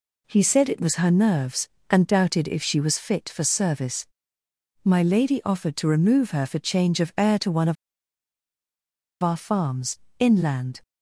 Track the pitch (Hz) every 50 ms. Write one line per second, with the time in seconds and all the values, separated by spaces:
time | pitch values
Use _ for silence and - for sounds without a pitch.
0 | _ _ _ _ _ _ - 208 185 - - 269 277 262 - - 175 160 - -
1 | 175 180 175 185 220 220 185 143 131 131 - - - _ _ _ _ _ 196 185
2 | 180 - 202 190 185 170 - 175 156 - - 156 - - - 151 143 156 - -
3 | - - 214 - _ - - - 156 - - - 202 175 147 - 131 127 - -
4 | - _ _ _ _ _ _ _ _ _ _ _ _ _ _ _ _ 196 185 180
5 | 175 170 190 220 262 262 285 240 _ 202 190 180 - 165 143 - - 156 156 156
6 | 165 208 254 277 254 - - 147 135 - - 156 - - - 185 180 175 170 -
7 | 170 165 _ - 208 214 214 202 - 202 160 165 165 165 170 _ _ _ _ _
8 | _ _ _ _ _ _ _ _ _ _ _ _ _ _ _ _ _ _ _ _
9 | _ _ _ _ 175 170 170 165 - - 214 196 165 135 127 127 127 - - _
10 | - - _ _ 247 247 220 190 165 151 135 127 127 127 127 - _ _ _ _